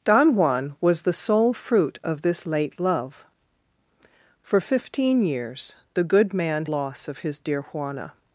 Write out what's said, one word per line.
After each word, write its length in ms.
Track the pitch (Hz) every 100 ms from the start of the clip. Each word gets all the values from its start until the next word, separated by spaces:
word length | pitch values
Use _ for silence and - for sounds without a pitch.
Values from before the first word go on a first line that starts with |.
Don 320 | - - 311
Juan 400 | 214 156 127 143 143
was 220 | 175 170
the 100 | 175
sole 400 | 170 - 214 233
fruit 460 | 240 - 226 151 -
of 200 | 170 156
this 240 | 175 170 165
late 320 | 156 151 -
love. 440 | 185 160 131 - _ _ _ _ _ _ _ _ _ _ _ _
For 180 | _ 202
fifteen 640 | - 262 - - 262 262
years 540 | 190 131 117 135 - - _
the 100 | -
good 300 | 170 196 202
man 320 | 190 165 156
loss 420 | 156 147 135 131 -
of 120 | 139
his 200 | 160 143
dear 220 | - 143
Juana. 540 | 139 151 139 139 87 _ _